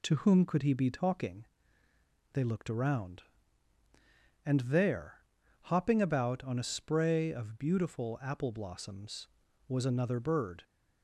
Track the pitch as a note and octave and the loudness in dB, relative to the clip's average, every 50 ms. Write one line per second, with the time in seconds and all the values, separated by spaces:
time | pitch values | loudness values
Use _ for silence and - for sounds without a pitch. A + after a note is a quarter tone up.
0 | - - D#3+ C3+ - G#3 F#3+ F#3 F3+ - - D3 C3+ C#3+ C3+ B2 C3+ B2+ - - | 2 0 0 4 6 6 8 8 6 6 2 2 2 2 2 2 2 0 0 0
1 | - F#3 F3+ - - G2 F2 G#2 A2+ _ _ _ _ _ _ _ _ _ _ _ | -2 -2 0 -2 -4 -6 -6 -10 -18 _ _ _ _ _ _ _ _ _ _ _
2 | _ _ _ _ _ _ - C#3 B2+ A#2 A2+ - - - A2+ A2+ B2+ C#3+ C#3+ A#2+ | _ _ _ _ _ _ -4 -2 -2 -2 -2 -4 -4 -4 -2 0 0 0 0 0
3 | G2 F2+ F2+ F2+ - _ _ _ _ _ _ _ _ _ _ _ _ _ - _ | -4 -8 -12 -16 -20 _ _ _ _ _ _ _ _ _ _ _ _ _ -20 _
4 | _ _ _ _ _ _ _ _ _ D3 C#3+ C#3 A#2+ B2 C#3 E3+ G3+ F#3+ B2+ F2 | _ _ _ _ _ _ _ _ _ 2 2 2 2 2 2 4 4 2 0 -2
5 | D2+ - - - _ _ _ _ _ _ _ _ _ - E3+ F#3 - - A#3 A3 | -6 -12 -18 -20 _ _ _ _ _ _ _ _ _ -2 -2 0 2 2 2 2
6 | G#3 D#3+ D3+ C3+ A#2+ B2 B2+ - - C3 B2 B2 A#2 - - - _ - D3+ D#3+ | 2 2 2 0 0 0 -2 -4 -4 -4 -4 -4 -2 -4 -6 -8 _ 0 0 2
7 | D#3+ E3 E3 D#3+ D#3+ D#3+ D#3 B2 A2+ G#2+ A2 - C#3 D3+ F3+ G3 F3+ D3+ - - | 2 2 2 2 0 -2 -4 -6 -8 -8 -8 -4 -2 0 0 0 0 -2 -4 -6
8 | A#2+ A2+ A2+ - C3+ C3 C#3+ - C#3+ B2 A2+ A2+ G#2 F#2 F#2 - - - G2 G2 | -6 -6 -6 -6 -6 -8 -4 -4 -4 -4 -4 -6 -8 -8 -10 -10 -12 -12 -12 -12
9 | G2+ G#2 - - - _ _ _ _ _ _ _ _ - C3 C3 B2 C3+ B2 B2 | -12 -12 -12 -14 -14 _ _ _ _ _ _ _ _ -4 -2 0 2 2 2 2
10 | B2 A2+ B2 A#2+ A#2 D3+ D#3+ D#3 A#2 F2+ F2 - - _ _ _ _ _ _ _ | 0 0 -2 -2 0 0 0 0 0 -4 -8 -14 -18 _ _ _ _ _ _ _